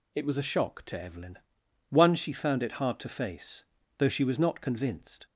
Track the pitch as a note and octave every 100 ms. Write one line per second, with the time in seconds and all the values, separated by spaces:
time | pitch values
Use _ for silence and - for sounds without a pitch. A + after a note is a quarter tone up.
0 | _ - C#3+ C3+ C#3 F3+ F#2 - - F2+
1 | F2+ E2+ F2+ F2+ _ _ _ _ _ C#3
2 | E3+ E3+ - C3 D3+ C3+ A#2+ - C3+ A#2
3 | B2+ - A2+ F2 - - _ _ _ -
4 | C#3 - C3 C3 E3+ - - A2+ C3 E2
5 | - - -